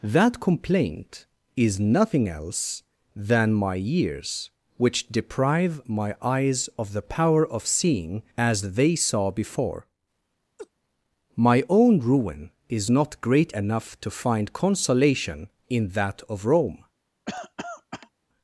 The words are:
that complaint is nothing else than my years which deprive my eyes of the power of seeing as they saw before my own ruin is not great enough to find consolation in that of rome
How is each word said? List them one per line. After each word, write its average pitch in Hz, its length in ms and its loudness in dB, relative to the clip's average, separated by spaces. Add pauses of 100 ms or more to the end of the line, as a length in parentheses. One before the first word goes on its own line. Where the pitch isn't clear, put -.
that 175 380 2
complaint 160 880 -2 (280)
is 107 240 2
nothing 123 480 2
else 80 540 -8 (340)
than 110 380 2
my 98 220 0
years 95 760 -4 (280)
which 120 320 0
deprive 147 800 -2
my 104 360 -4
eyes 131 460 -2 (100)
of 101 140 -6
the 104 100 -4
power 160 420 2
of - 220 -6
seeing 101 560 -2 (160)
as 104 380 0
they 156 200 2
saw 101 340 0
before 104 560 -4 (1500)
my 120 320 4
own 214 340 6
ruin 107 500 0 (180)
is 110 220 -2
not 135 320 2
great 143 320 2
enough 107 480 -4
to 110 100 -8
find 107 420 -2
consolation 131 1000 0 (200)
in 113 200 0
that 98 380 -4
of 101 160 -8
rome 123 400 0 (1600)